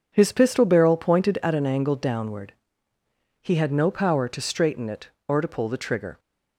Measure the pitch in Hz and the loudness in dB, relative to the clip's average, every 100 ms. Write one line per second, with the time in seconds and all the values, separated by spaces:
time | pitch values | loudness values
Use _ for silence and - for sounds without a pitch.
0 | _ - 202 - 254 - 214 175 165 165 | _ 2 2 4 2 4 4 6 4 2
1 | - 175 196 185 165 156 139 135 139 135 | 2 2 2 -2 -2 -2 -2 -2 -2 -2
2 | 135 113 110 104 101 _ _ _ _ _ | -2 -4 -6 -10 -14 _ _ _ _ _
3 | _ _ _ _ - 165 151 143 160 - | _ _ _ _ -4 0 0 2 0 0
4 | 196 147 120 - - - 160 131 113 107 | 0 0 -2 -6 -8 -2 -2 -2 -8 -10
5 | - _ - 147 165 - 113 127 - 113 | -14 _ -4 -2 -2 -6 -4 -6 -4 -6
6 | 98 80 _ _ _ | -6 -14 _ _ _